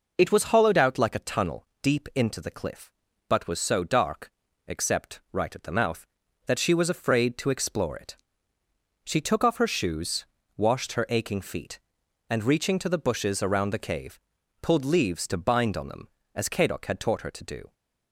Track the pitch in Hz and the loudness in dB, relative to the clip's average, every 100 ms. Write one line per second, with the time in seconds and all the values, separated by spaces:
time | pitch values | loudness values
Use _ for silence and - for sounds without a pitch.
0 | _ - 180 208 - 226 220 175 131 127 | _ 2 4 4 4 6 6 6 4 4
1 | 113 104 - - 90 60 _ _ 135 147 | 0 0 -4 -2 -2 -4 _ _ 0 0
2 | - 135 113 - 76 - - - - _ | -2 -2 0 -2 -10 -8 -8 -8 -20 _
3 | _ _ _ 110 - 85 - 107 87 123 | _ _ _ 0 0 -4 0 0 2 0
4 | 78 76 - _ _ _ - 90 - 90 | 0 -4 -16 _ _ _ -12 -6 -2 -2
5 | - - _ 92 80 - - 92 98 82 | -2 -20 _ -4 -4 -8 -4 -2 0 -4
6 | - _ _ _ - 127 - 170 170 175 | -14 _ _ _ -4 0 2 2 2 -2
7 | - 123 120 - 139 127 - 107 82 62 | 2 2 2 0 -4 -2 -4 -2 -2 -4
8 | - - _ _ _ _ _ _ _ _ | -16 -20 _ _ _ _ _ _ _ _
9 | - 160 - 220 240 - 233 - 92 80 | -4 -4 0 2 2 2 -2 0 -2 -2
10 | 85 - - _ _ - 107 127 - - | -4 -6 -8 _ _ 0 2 2 -2 -4
11 | 113 117 - 101 - 90 - - _ _ | 0 0 0 -6 -4 -10 -10 -18 _ _
12 | _ _ _ 113 110 156 - 185 185 175 | _ _ _ 0 2 2 2 -2 -2 -2
13 | 127 117 101 98 98 98 101 104 - 78 | 0 0 -2 0 0 2 0 -2 -4 -6
14 | 65 - _ _ _ _ - 165 131 175 | -6 -18 _ _ _ _ 0 2 2 2
15 | 107 82 - 92 85 120 113 90 69 - | 2 -2 -4 -2 2 2 2 -2 -8 -14
16 | - _ _ - - - 151 78 - 95 | -18 _ _ -8 -6 0 0 0 -6 -4
17 | - 98 73 - - 64 - _ _ _ | -2 -2 -4 -12 -12 -12 -14 _ _ _
18 | _ | _